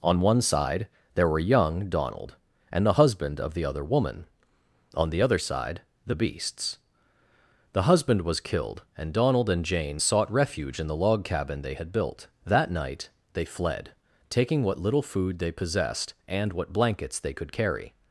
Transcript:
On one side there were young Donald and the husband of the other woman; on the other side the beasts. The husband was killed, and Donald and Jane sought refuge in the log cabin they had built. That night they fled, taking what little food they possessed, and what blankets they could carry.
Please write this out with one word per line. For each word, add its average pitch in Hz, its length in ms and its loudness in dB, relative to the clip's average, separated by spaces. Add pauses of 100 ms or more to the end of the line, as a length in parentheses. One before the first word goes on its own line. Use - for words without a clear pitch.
On 87 160 4
one 107 220 6
side 76 460 0 (260)
there 87 140 4
were 78 120 2
young 92 500 2
Donald 65 460 -4 (360)
and 98 140 2
the 107 160 6
husband 95 420 4
of - 140 -6
the 82 100 -2
other 71 180 -4
woman; 76 440 -2 (680)
on 82 160 2
the 82 100 0
other 120 180 4
side 67 420 -6 (260)
the - 80 -2
beasts. - 640 -4 (920)
The 95 100 2
husband 131 380 4
was 85 200 -2
killed, 60 420 -4 (140)
and 78 160 -6
Donald 123 380 2
and 85 140 0
Jane 78 360 -2
sought 104 320 0
refuge 80 480 -2
in 80 80 -4
the 76 100 -4
log 101 280 2
cabin 71 380 -4
they 67 120 -8
had 82 180 -10
built. - 340 -4 (180)
That 120 260 2
night - 380 -6 (240)
they 85 120 -4
fled, 73 480 -6 (360)
taking 127 340 0
what 98 180 -2
little 127 220 0
food 92 360 -2
they 85 120 -2
possessed, 82 640 -4 (120)
and 98 260 -2
what 90 220 -6
blankets 107 440 0
they 71 140 -6
could 76 200 -10
carry. 82 420 -4 (160)